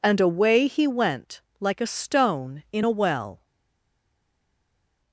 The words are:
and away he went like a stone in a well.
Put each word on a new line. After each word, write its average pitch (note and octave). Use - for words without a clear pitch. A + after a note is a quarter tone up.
and G#3
away G#3
he D4
went A3+
like G3
a A#3
stone D3+
in G#3+
a A#3
well. D3+